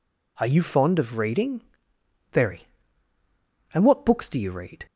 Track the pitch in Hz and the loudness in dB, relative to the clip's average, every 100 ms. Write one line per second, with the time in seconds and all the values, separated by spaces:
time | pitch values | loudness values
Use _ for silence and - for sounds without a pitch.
0 | _ _ _ - 117 156 170 143 139 180 | _ _ _ -6 0 0 2 2 2 0
1 | 117 117 110 123 262 247 _ _ _ _ | -2 -4 -2 -2 -4 -8 _ _ _ _
2 | _ _ _ 151 110 87 _ _ _ _ | _ _ _ 0 0 -4 _ _ _ _
3 | _ _ _ _ _ _ _ 160 226 262 | _ _ _ _ _ _ _ 2 4 4
4 | - 233 - 139 95 90 90 - - | 2 0 -2 -6 -6 -8 -14 -18 -20